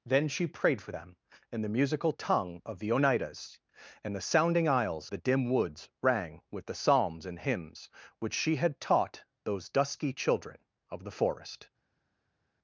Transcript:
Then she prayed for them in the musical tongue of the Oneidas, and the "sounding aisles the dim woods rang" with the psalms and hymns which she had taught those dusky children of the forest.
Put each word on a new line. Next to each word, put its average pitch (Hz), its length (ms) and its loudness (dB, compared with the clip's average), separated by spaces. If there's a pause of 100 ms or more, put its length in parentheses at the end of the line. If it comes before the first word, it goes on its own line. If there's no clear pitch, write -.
Then 139 260 2
she 175 180 -2
prayed 160 340 0
for - 100 -12
them 87 280 -12 (340)
in 113 100 -4
the 107 140 -2
musical 143 380 2
tongue 92 520 -2
of 92 140 -8
the 104 100 -4
Oneidas, 117 720 0 (420)
and 101 140 -6
the 95 60 -4
"sounding 165 480 2
aisles 101 420 0
the 95 80 -6
dim 127 300 2
woods 110 420 0 (120)
rang" 92 480 0
with 95 160 -8
the 90 80 -8
psalms 101 500 2
and 87 140 -8
hymns 92 500 -6 (300)
which 110 160 -4
she 160 220 0
had 143 240 0
taught 120 420 0 (220)
those 98 260 -4
dusky 139 420 0
children - 460 -2 (320)
of 90 140 -8
the 98 100 -10
forest. - 540 -2 (960)